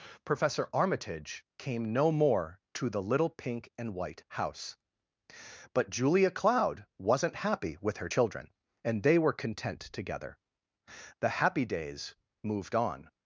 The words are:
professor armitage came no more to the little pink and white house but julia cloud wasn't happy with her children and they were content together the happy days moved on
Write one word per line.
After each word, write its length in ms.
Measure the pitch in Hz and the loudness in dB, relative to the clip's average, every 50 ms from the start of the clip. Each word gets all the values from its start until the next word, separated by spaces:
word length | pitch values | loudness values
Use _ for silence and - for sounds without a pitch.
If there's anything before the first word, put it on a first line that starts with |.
| - - - - _ | -20 -20 -20 -18 _
professor 420 | - 151 - 160 147 - - 131 - - | -4 0 0 0 0 0 -2 -4 -2 0
armitage 720 | 135 170 196 156 - - 107 85 80 76 - - - _ _ _ - | 0 2 2 0 -2 -4 -8 -8 -8 -8 -12 -14 -16 _ _ _ -10
came 340 | - 139 123 117 117 110 110 | -8 -6 -4 -4 -2 0 2
no 180 | 127 147 165 | 4 4 4
more 480 | 160 151 151 143 117 95 82 80 85 _ _ _ _ | 6 6 6 6 6 4 2 -2 -8 _ _ _ _
to 160 | - 135 120 | -4 -2 -2
the 120 | 107 104 95 | -2 -2 0
little 260 | 101 123 139 160 165 | 2 2 2 2 0
pink 400 | _ - - 135 120 117 - - _ | _ -6 -6 -6 -6 -6 -8 -12 _
and 160 | - 117 113 98 | -8 -8 -6 -4
white 300 | 90 90 78 73 - _ _ | -4 -6 -6 -8 -12 _ _
house 460 | - - 98 78 - - - - - _ _ _ _ _ _ _ _ _ _ - - - - - - - - - _ | -4 -4 -4 -4 -4 -8 -14 -14 -14 _ _ _ _ _ _ _ _ _ _ -20 -20 -20 -18 -18 -18 -20 -20 0 _
but 180 | 127 120 98 | 0 0 2
julia 420 | 92 117 127 139 170 196 190 185 | -2 0 2 4 6 6 4 4
cloud 540 | 180 - - 208 247 254 208 - - 87 104 _ _ | 2 2 2 2 4 4 2 0 -2 -6 -14 _ _
wasn't 380 | - 95 101 123 143 - 160 - | -4 2 2 2 4 2 -2 -2
happy 420 | - - 208 220 - - 85 71 - | -2 0 0 0 0 -2 -6 -6 -2
with 160 | 95 104 - | -2 -2 -2
her 120 | - 92 | -2 -6
children 440 | 85 - 135 120 104 - 65 - - _ _ _ _ _ _ - | -2 2 2 2 2 0 -8 -12 -14 _ _ _ _ _ _ -4
and 180 | 120 113 104 | -2 -2 2
they 140 | 95 143 165 170 | 4 6 6 6
were 140 | 156 151 | 4 2
content 480 | 117 - - 117 107 - - 113 92 - | 0 0 -6 -6 -6 -4 -6 -6 -8 -8
together 560 | - - - - 101 90 80 64 71 67 - _ _ _ _ _ _ _ _ _ _ - - - - - - _ | -12 -10 -10 -8 -6 -6 -6 -8 -8 -12 -14 _ _ _ _ _ _ _ _ _ _ -20 -20 -20 -20 -20 -8 _
the 80 | - 110 | -2 -2
happy 360 | - - 156 185 - 156 127 | 0 2 0 2 2 0 0
days 500 | 101 101 85 80 71 71 71 - - - _ _ _ _ _ | 0 -2 -4 -4 -6 -8 -10 -12 -12 -14 _ _ _ _ _
moved 320 | - 107 107 101 90 - - | -4 -4 -4 -4 -4 -2 0
on 340 | 113 120 101 69 67 65 - _ _ _ | 0 0 0 -4 -6 -14 -20 _ _ _